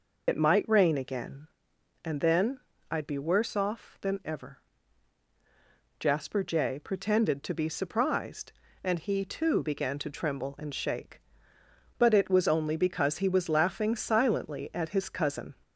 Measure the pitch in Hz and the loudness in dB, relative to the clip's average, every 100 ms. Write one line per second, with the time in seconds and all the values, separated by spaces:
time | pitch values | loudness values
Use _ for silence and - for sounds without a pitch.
0 | _ _ - - 156 196 - 214 180 147 | _ _ -2 2 4 2 4 4 4 2
1 | 127 127 120 135 151 _ _ _ _ _ | -4 -6 -8 -12 -18 _ _ _ _ _
2 | 165 147 165 170 220 269 _ _ _ 160 | -6 0 2 4 2 -2 _ _ _ -6
3 | 151 143 151 190 226 208 196 226 - - | -2 -4 0 0 0 -2 -2 -4 -12 -6
4 | 190 196 - 156 131 131 _ _ _ _ | -4 -2 -4 -8 -10 -18 _ _ _ _
5 | _ _ _ _ _ _ _ _ _ _ | _ _ _ _ _ _ _ _ _ _
6 | 151 147 - 208 190 160 127 135 - 185 | 0 0 -2 -4 0 0 0 -4 -6 -6
7 | - 214 190 143 - 151 156 - 185 214 | 0 2 2 0 -4 -4 -4 -4 -4 0
8 | 294 165 101 160 - _ - _ 185 180 | 0 -2 -6 -12 -18 _ -20 _ -2 -2
9 | - 196 196 - 320 220 147 143 131 143 | -2 -2 -4 -2 0 2 0 -2 -2 -4
10 | 160 - 160 139 135 139 147 - 156 123 | -6 -4 -4 -2 -6 -6 -8 -4 -4 -4
11 | - - _ - _ _ _ _ _ _ | -8 -20 _ -20 _ _ _ _ _ _
12 | 240 208 - 185 180 160 156 156 180 - | 6 6 6 4 4 2 2 0 0 2
13 | 147 - 190 185 180 151 180 - 214 226 | 0 2 2 2 2 2 2 0 -2 -2
14 | - 220 269 147 - 143 135 175 165 196 | 0 2 2 0 -2 -8 -6 -4 -2 -2
15 | - - 151 123 143 - _ | -4 -2 -2 -2 -10 -16 _